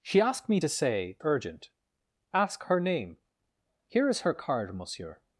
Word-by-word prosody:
"She 195 Hz, -, +5 dB
asked 260 Hz, +3 st, +1 dB
me 210 Hz, -4 st, +4 dB
to 160 Hz, -4 st, +2 dB
say 95 Hz, -10 st, 0 dB
urgent." 150 Hz, -7 st, -2 dB, 0.6 s
"Ask 200 Hz, +1 st, +1 dB
her 180 Hz, -1 st, +3 dB
name." 165 Hz, -, -2 dB, 0.7 s
"Here 265 Hz, +4 st, +3 dB
is 245 Hz, -, +1 dB
her 170 Hz, -3 st, +1 dB
card, 100 Hz, -5 st, -3 dB
monsieur." 90 Hz, -1 st, -10 dB
180 Hz, 155 wpm, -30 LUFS, -, 0.7 s, She